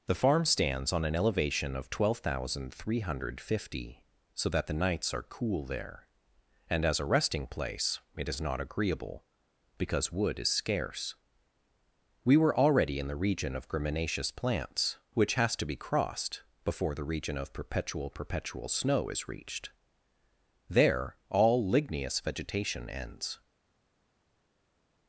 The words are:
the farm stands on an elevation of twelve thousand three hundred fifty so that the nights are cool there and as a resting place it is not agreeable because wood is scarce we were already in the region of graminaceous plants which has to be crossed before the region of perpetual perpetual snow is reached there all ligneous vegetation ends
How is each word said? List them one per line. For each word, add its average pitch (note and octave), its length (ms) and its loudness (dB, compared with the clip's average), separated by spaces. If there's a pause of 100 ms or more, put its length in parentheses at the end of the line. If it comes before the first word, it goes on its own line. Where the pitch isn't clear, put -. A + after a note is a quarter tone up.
the F#2 80 4
farm D3+ 300 6
stands C#2 460 2
on E2 140 2
an D#2 100 2
elevation E2 600 2
of C2+ 160 -4
twelve G#2+ 280 2
thousand C2 540 -4
three A2+ 280 -2
hundred C2 380 -4
fifty C2 640 -6 (280)
so - 160 -2
that E2 180 0
the D#2+ 60 -2
nights E2+ 400 0
are A#1+ 100 -4
cool G2 400 -4
there C2 440 -8 (600)
and E2 160 2
as D#2 160 2
a D2 60 -2
resting D#2 400 0
place - 540 -4 (180)
it C#2+ 100 -4
is D#2 140 -4
not C2+ 180 -2
agreeable D2 680 -2 (520)
because - 340 0
wood F2 280 0
is A#1+ 100 -2
scarce - 680 -2 (1080)
we C3 100 10
were D#3 220 6
already A#2+ 400 6
in C#2 100 -2
the C#2+ 80 -4
region E2 400 0
of B1+ 140 -6
graminaceous D2+ 680 0
plants - 640 -2 (160)
which G#2+ 220 4
has A#2 220 2
to - 80 -4
be D2 100 -4
crossed - 680 -4 (240)
before E2 300 0
the D2 80 -4
region D2+ 340 -2
of C2+ 160 -6
perpetual D2+ 560 -4
perpetual - 600 -6
snow B2+ 400 0
is - 180 -4
reached - 420 -10 (1000)
there F2+ 500 2 (120)
all A2+ 400 4
ligneous E2+ 500 0
vegetation D#2 680 -4
ends A#1 500 -8 (1700)